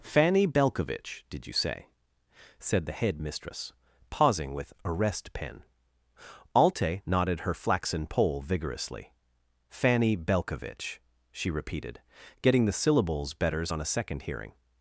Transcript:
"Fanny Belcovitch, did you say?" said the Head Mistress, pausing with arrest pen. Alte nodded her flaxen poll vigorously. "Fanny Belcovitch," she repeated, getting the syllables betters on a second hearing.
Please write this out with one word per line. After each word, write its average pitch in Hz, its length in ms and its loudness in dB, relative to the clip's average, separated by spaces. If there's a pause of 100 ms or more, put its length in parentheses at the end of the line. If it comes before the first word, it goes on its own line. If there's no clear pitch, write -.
"Fanny 185 440 4
Belcovitch, - 840 0
did - 180 -8
you - 60 -12
say?" - 340 -4 (720)
said 90 260 0
the 73 60 -4
Head 87 300 -2
Mistress, - 520 -8 (360)
pausing 87 440 2
with - 200 -8 (100)
arrest 95 500 -4
pen. - 300 -12 (920)
Alte 104 500 2
nodded 90 360 0
her 90 120 -2
flaxen 82 540 -2
poll 78 340 0
vigorously. 69 720 -6 (560)
"Fanny 117 460 4
Belcovitch," 82 840 -4 (320)
she - 200 -4
repeated, 76 500 -6 (400)
getting 127 240 6
the 104 60 4
syllables 82 600 2
betters 82 380 0
on 78 120 -4
a 76 40 -4
second - 380 -4
hearing. 57 300 -8 (280)